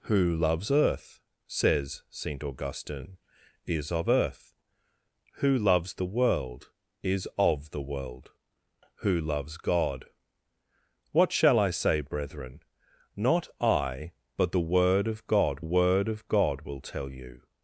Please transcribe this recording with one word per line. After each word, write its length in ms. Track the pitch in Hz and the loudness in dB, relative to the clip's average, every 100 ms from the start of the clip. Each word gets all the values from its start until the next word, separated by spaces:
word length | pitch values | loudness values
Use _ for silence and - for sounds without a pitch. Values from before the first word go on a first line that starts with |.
Who 300 | - 104 90 | 2 2 4
loves 360 | 82 80 82 101 | 2 2 0 0
earth," 480 | 143 127 69 - - _ _ | 2 2 -2 -10 -20 _ _
says 560 | _ - 107 76 69 - _ | _ 0 2 2 -2 -12 _
Saint 340 | - 85 71 | -10 -6 -4
Augustine," 760 | 73 67 69 - - 71 67 92 _ _ _ _ - | -6 -6 -8 -8 -10 -10 -10 -16 _ _ _ _ -4
is 240 | 80 73 | -4 -2
of 180 | 82 92 | -2 0
earth; 460 | 127 80 - - _ _ _ _ _ _ _ _ | 0 0 -6 -20 _ _ _ _ _ _ _ _
who 260 | - 139 135 | -2 0 2
loves 340 | 104 90 87 | 4 2 0
the 140 | - 92 | -6 -4
world 640 | 110 123 82 65 64 - _ _ _ | 0 2 2 -2 -10 -18 _ _ _
is 240 | 95 95 - - | -2 -2 -4 2
of 320 | 95 76 73 | 2 2 -4
the 140 | 76 | -8
world; 480 | 69 69 65 64 - _ _ _ _ _ _ _ | -4 -6 -6 -10 -18 _ _ _ _ _ _ _
who 160 | 104 85 | -2 0
loves 360 | 78 73 71 76 | 0 -4 -6 -6
God, 480 | - 87 76 67 - _ _ _ _ _ _ _ _ _ _ | 0 2 0 -4 -12 _ _ _ _ _ _ _ _ _ _
what 200 | 156 180 | 2 2
shall 280 | - 156 120 | 4 4 6
I 100 | 98 | 2
say, 320 | - 98 78 | 0 0 0
brethren? 640 | 71 76 71 76 65 65 _ _ _ _ _ | -2 -6 -6 -8 -10 -12 _ _ _ _ _
Not 340 | 101 117 170 - _ | -2 0 0 -2 _
I, 520 | 120 82 69 65 78 _ _ - | 2 2 0 -6 -10 _ _ -2
but 180 | 87 | 0
the 60 | 92 | 2
word 460 | 82 90 92 95 107 | 2 4 4 2 0
of 220 | 107 - | -6 0
God 380 | 107 78 69 | 2 2 0
word 460 | 80 87 90 95 101 | 0 2 4 2 0
of 220 | 107 _ | -4 _
God 380 | 104 82 69 73 | 2 2 0 -6
will 160 | 69 | -10
tell 260 | - 73 69 | -8 -8 -8
you. 340 | 65 64 62 _ _ | -8 -12 -16 _ _